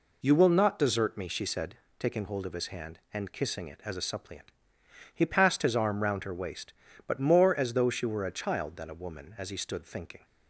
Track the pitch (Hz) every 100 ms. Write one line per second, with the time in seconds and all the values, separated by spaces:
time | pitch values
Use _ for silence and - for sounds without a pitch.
0 | _ _ 131 151 185 170 202 - 135 113
1 | 107 - 92 - 101 - 82 - _ _
2 | 120 113 95 101 92 85 - 92 80 80
3 | _ 107 101 - 139 - 82 - 107 90
4 | - 110 - 78 - _ _ _ _ -
5 | - - 165 - 190 - 131 113 107 104
6 | 104 98 98 87 87 - - _ - -
7 | - - 139 175 190 175 123 120 123 -
8 | 120 107 95 - - 131 76 80 80 80
9 | 90 78 73 104 95 98 - 90 - 98
10 | 87 - _ _